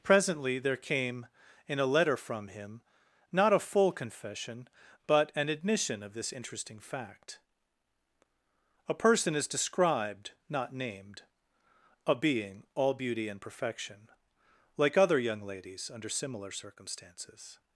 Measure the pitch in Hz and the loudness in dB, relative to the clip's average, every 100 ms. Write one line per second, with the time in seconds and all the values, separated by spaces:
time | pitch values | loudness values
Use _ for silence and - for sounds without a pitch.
0 | - 196 190 156 131 127 135 131 - 143 | 8 6 6 -2 -2 0 0 -2 -2 -2
1 | 127 123 120 _ - - - 139 135 147 | 0 -6 -12 _ -20 -20 -6 0 4 6
2 | 170 123 - 113 101 104 101 117 _ _ | 4 2 -2 -8 -6 -12 -12 -14 _ _
3 | _ _ _ 175 208 196 - 202 196 - | _ _ _ 4 6 6 4 4 4 2
4 | 123 - 107 104 - 117 127 _ - - | -10 -8 -12 -10 -10 -12 -16 _ -20 -18
5 | - 151 151 151 147 151 185 220 - 107 | 4 4 4 0 -2 -2 0 0 0 -4
6 | 104 110 107 131 117 113 - 110 - 139 | -6 -8 -8 -8 -10 -10 -12 -14 -10 -10
7 | 107 101 - - _ _ _ _ _ _ | -10 -16 -20 -20 _ _ _ _ _ _
8 | _ _ _ _ _ _ _ _ - 156 | _ _ _ _ _ _ _ _ -8 2
9 | 226 226 175 151 - 139 - - 175 135 | 4 4 2 0 -2 -2 -2 2 4 4
10 | 104 101 - _ _ 143 120 131 127 98 | -2 -6 -16 _ _ -6 -4 -6 -6 -8
11 | 98 101 - _ _ _ _ _ _ _ | -16 -20 -20 _ _ _ _ _ _ _
12 | - 131 160 123 101 98 - - 135 131 | -2 2 2 0 -2 -12 -8 0 0 0
13 | 127 113 107 101 113 - 120 - - 104 | -4 -2 -4 -6 -12 -6 -6 -6 -12 -14
14 | 110 _ _ _ _ _ _ - 147 190 | -20 _ _ _ _ _ _ 0 4 6
15 | 190 147 117 107 101 95 92 92 - 120 | 6 4 2 -4 -8 -12 -12 -12 -12 -10
16 | 107 - 139 117 98 - 104 - 95 - | -6 -6 -6 -8 -10 -12 -14 -16 -14 -14
17 | 92 90 - 110 - - _ | -14 -16 -16 -16 -20 -20 _